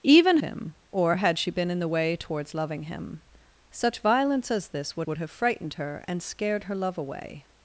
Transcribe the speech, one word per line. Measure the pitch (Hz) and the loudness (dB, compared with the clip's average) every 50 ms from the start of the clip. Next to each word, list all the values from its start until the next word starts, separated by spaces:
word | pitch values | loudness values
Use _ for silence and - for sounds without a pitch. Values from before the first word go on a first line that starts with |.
| - | 8
Even | 262 285 339 339 370 349 311 | 10 10 10 10 8 4 4
him, | - - - - - 165 - _ _ _ | 2 0 -6 -8 -10 -10 -12 _ _ _
or | - 196 175 165 170 | -2 0 2 2 2
had | 180 208 180 165 | 4 2 2 2
she | 165 - 175 | 2 -2 -4
been | 170 185 175 175 | -2 -2 -2 -2
in | 175 175 | -2 -2
the | 175 | -2
way | 160 160 160 160 160 170 | 0 0 0 0 0 -2
towards | 165 - - 160 151 147 - - | -4 -6 -6 -6 -6 -6 -6 -6
loving | 160 156 151 156 151 156 | -6 -4 -4 -6 -8 -8
him, | 156 - - - - - 156 _ - - - _ _ _ _ _ _ | -10 -10 -10 -10 -10 -12 -14 _ -20 -20 -20 _ _ _ _ _ _
such | - - - 233 - - | -6 -2 -2 -2 -2 2
violence | - 214 233 262 277 277 277 262 240 - | 2 4 4 4 4 2 0 0 0 -2
as | 240 202 165 - | -4 -4 -4 -4
this | - 143 147 - - | -8 -6 -6 -6 -6
would | 170 160 | -6 -4
would | 156 156 | -4 -4
have | 156 165 151 | -6 -6 -10
frightened | - - 240 240 233 - - 156 - | -4 0 0 0 0 -2 -6 -10 -6
her | - 143 147 147 - - | -6 -6 -6 -6 -8 -6
and | - 175 175 | -6 -6 -4
scared | - - - - 208 208 208 208 202 | -6 -8 -6 -4 -2 -2 -2 -2 -4
her | 180 202 | -6 -4
love | 190 190 185 180 | -4 -4 -4 -4
away. | 170 143 135 139 - - - - 147 - _ _ _ | -4 -8 -8 -8 -10 -10 -12 -14 -16 -18 _ _ _